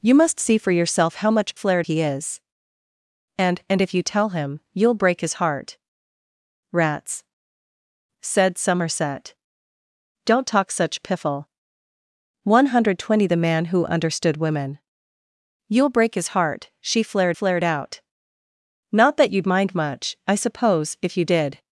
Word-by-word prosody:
You 245 +5 +6
must 320 +2 +5
see 225 -2 +3
for 215 -4 -1
yourself 170 -1 +2
how 215 - 0
much 215 -2 +1
flared 180 -4 0
he 165 -1 -2
is. 145 -1 -3 1.0
And, 180 -1 0
and 195 0 +2
if 190 0 0
you 180 - +1
tell 210 +3 0
him, 150 -4 -6
you'll 230 +5 +3
break 185 -5 +1
his 165 -1 -2
heart." 155 -6 -3 1.0
"Rats!" 160 -4 -1 1.0
said 190 -3 +1
Somerset. 165 - -2 0.9
"Don't 240 +3 +2
talk 195 -3 +1
such 170 -3 -2
piffle!" 150 -6 -4 0.9
One 235 +6 +6
hundred 230 -8 +2
twenty 215 -3 +1
THE 175 - +2
MAN 165 0 +1
WHO 175 -1 0
UNDERSTOOD 165 -1 -1
WOMEN 145 -3 -3 0.9
"You'll 260 +6 +3
break 230 -2 +2
his 180 -3 -2
heart!" 170 -6 -2
she 225 -1 0
flared 185 -5 0
flared 175 0 -1
out. 175 - -3 0.9
"Not 235 +8 +5
that 295 -3 +5
you'd 195 -1 -1
mind 190 +1 +1
much, 150 -6 -4
I 195 - +3
suppose, 205 -7 0
if 180 0 -5
you 175 - +1
did. 155 -5 0
180 Hz, 145 wpm, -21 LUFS, 165-215 Hz, 1.0 s, You